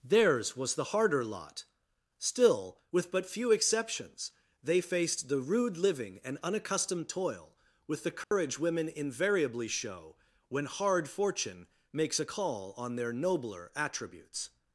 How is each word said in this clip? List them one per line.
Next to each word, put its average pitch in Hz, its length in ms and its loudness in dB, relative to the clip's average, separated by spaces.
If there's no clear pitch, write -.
Theirs 143 540 4
was 127 160 -2
the 143 220 -4
harder 185 280 4
lot. 95 420 -10
Still, 123 640 4
with 175 180 2
but 185 160 0
few 233 240 -2
exceptions, - 800 2
they 170 180 4
faced 175 460 -2
the 135 140 2
rude 196 360 0
living 131 460 0
and 131 180 -6
unaccustomed 185 680 -2
toil 117 480 -4
with 151 180 -4
the 165 80 0
courage 151 460 0
women 165 280 0
invariably 147 800 0
show 87 480 -8
when 139 200 -2
hard 180 420 2
fortune 104 580 -4
makes 151 280 0
a 156 60 0
call 113 540 -4
on 120 200 -6
their 120 180 -4
nobler 120 600 -2
attributes. - 760 -8